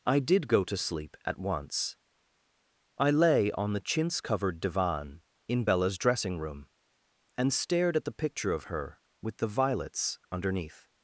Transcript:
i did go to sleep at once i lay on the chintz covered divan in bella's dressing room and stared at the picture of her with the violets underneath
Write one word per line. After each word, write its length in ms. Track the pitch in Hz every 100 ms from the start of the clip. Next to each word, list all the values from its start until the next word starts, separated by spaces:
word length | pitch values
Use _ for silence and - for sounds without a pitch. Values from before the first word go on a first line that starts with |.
i 140 | - 143
did 280 | 135 190 139
go 160 | 110
to 120 | 92
sleep 400 | 95 - 80 76 -
at 120 | - -
once 600 | 92 78 71 - - - _ _ _ _ _ _ _ _ _ -
i 140 | 143
lay 400 | 147 170 135 104
on 220 | - 104
the 80 | 104
chintz 400 | - - 165 -
covered 380 | - 104 95 85
divan 600 | 92 92 90 76 73 76 _ _ -
in 160 | 123
bella's 340 | 107 90 92 95
dressing 420 | 123 123 98 87
room 300 | 78 71 69 _ _ _ _ _ _ -
and 160 | 131
stared 420 | - - 175 175
at 100 | 156
the 60 | 123
picture 400 | - 156 - 101
of 140 | 80
her 340 | - 82 71 - _ _
with 160 | 110 -
the 100 | 110
violets 720 | 107 135 110 73 - - - _
underneath 580 | 90 95 95 82 - _ _